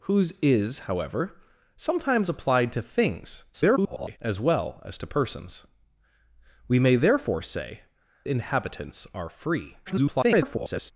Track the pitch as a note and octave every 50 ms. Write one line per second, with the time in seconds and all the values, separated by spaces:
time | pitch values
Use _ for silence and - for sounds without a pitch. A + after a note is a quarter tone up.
0 | - - G3+ G3+ F#3 E3 - _ - C#3+ C3 G#2+ G2+ A2 C3+ - - - F#2 F2+
1 | D#2 - - A2+ E3 G3+ - - _ _ _ _ _ _ _ - - - F4+ F4
2 | - C#4 B3+ A3+ G3+ E3+ D#3 - - C#3+ B2+ B2+ B2 A#2+ - B2 A2 - - -
3 | A#3+ C#3+ F2 - - - - - - _ - - - F#3 A3+ F#3 G3 - - -
4 | - - - _ - A#2 G2+ F#2+ A2+ D#3+ E3+ A#2 E2+ - - - - - - -
5 | - - - D3 C3 - - - - F2 - - - _ _ _ _ _ _ _
6 | _ _ _ _ _ _ _ - - - _ _ - - B2 B2 B2+ C3 B2+ A#2+
7 | C3+ G3 C4+ C#4 - A#2+ F#2 D#2+ - - - D#2 C2+ A#1+ - - _ _ _ _
8 | _ _ _ _ _ C#3+ C#3 A#2+ - - C#3+ C3 - F2+ - - D2 - - -
9 | - - - G2 E2+ E2 - - - D#3 E3+ A#2+ D2+ C#2 - - _ - F#3 G#3
10 | C4+ D4 - - - A#3+ A#3 G3 - - - A2 - - - - - - _